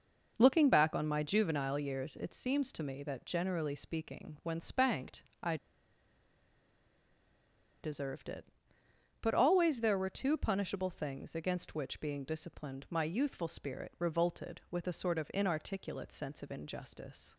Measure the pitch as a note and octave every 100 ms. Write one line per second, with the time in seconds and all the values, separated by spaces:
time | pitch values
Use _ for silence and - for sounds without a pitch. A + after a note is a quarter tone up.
0 | _ _ _ - B3 E4 D4 E3+ D#3 D#3
1 | D3+ D3+ D3+ G#3 F#3 D3 C3+ C#3+ C#3+ C3+
2 | C3+ - F3 - B3 C#4+ C4+ - D3 C3+
3 | C#3+ C3 - E3+ F#3 F3+ D3+ C#3+ - D#3+
4 | - - - D3 E3+ E3 - - C4 D#3
5 | - - - _ E3+ D#3+ _ _ _ _
6 | _ _ _ _ _ _ _ _ _ _
7 | _ _ _ _ _ _ _ _ D3+ D3
8 | C#3 C3+ - - - _ _ _ _ _
9 | _ _ A3+ - C4+ F#4 E4+ B3+ A3 G3
10 | F#3+ - - - - G3 G3 F#3 F#3 -
11 | D3 C3+ D#3+ E3 E3 F3+ - D#3 C3 -
12 | D3+ C#3+ C3+ D#3+ D#3+ - C#3+ C3+ - E3
13 | D#3+ F#3+ C#4+ - E3 - C#3+ C3 - _
14 | E3+ D#3+ F3 - - - _ F3 F3+ E3+
15 | F3+ D#3+ - F#3+ G3+ D#3 - F#3+ - C#3
16 | - - C#3 - D3 C#3 D3 B2+ C3 -
17 | - - -